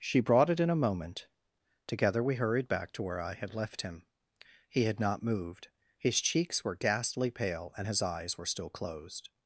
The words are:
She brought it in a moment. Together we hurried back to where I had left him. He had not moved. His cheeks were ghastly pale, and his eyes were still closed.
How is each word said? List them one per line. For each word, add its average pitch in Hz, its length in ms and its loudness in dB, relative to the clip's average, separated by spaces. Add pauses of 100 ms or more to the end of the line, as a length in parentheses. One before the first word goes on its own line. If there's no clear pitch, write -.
She - 160 4
brought 127 300 6
it 170 100 2
in 170 120 4
a 170 40 2
moment. 95 520 -2 (580)
Together 110 380 2
we 135 100 0
hurried 120 340 0
back 90 260 -2
to - 100 -6
where 90 180 -4
I 87 140 -6
had 98 180 -8
left 110 300 -4
him. 87 240 -10 (600)
He 123 180 2
had 107 140 0
not 104 220 2
moved. 95 460 -4 (300)
His - 240 0
cheeks - 420 -2
were 92 140 -4
ghastly 120 540 0
pale, 90 460 -4
and 101 80 -4
his 104 200 -2
eyes 85 340 -4
were 87 80 -10
still 82 240 -4
closed. 82 600 -10 (140)